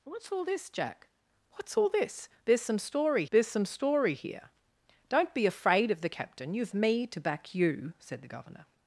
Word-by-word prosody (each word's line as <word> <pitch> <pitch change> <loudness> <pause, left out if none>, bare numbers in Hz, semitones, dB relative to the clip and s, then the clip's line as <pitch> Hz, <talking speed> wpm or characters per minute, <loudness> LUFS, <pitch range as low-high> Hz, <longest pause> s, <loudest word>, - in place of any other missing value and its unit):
"What's 455 -2 -13
all 380 -2 -2
this, 375 -1 -4
Jack - - -6 0.5
what's 400 +2 -10
all 420 -2 +5
this? 435 +3 -2 0.2
there's 235 +1 +5
some 225 -3 -1
story 290 - +1
there's 225 +1 +6
some 210 -3 -1
story 280 +8 +1
here - - -11 0.6
don't 330 +5 +3
be 240 -7 +2
afraid 200 +3 +4
of - - -2
the 170 - -2
captain 145 +4 -8
you've 230 -3 -3
me 220 +4 +2
to 225 -8 -10
back 155 +1 -4
you," 165 -4 0
said - - -12
the - - -17
Governor. - - -15
230 Hz, 190 wpm, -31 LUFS, 190-310 Hz, 0.6 s, there's